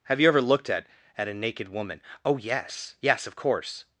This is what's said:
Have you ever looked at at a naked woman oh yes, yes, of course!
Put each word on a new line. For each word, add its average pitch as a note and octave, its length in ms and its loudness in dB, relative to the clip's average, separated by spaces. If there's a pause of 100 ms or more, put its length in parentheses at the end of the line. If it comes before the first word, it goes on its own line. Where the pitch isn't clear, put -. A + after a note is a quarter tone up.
Have C3+ 140 0
you D#3 80 8
ever D3 140 6
looked B2+ 280 2
at F2 180 -2 (280)
at G#2 120 -4
a G#2 60 -6
naked G#2+ 360 -6
woman F#2+ 320 -8 (240)
oh C#3+ 120 2
yes, - 640 -8
yes, C3+ 260 0
of G#2 80 -12
course! - 500 -4 (140)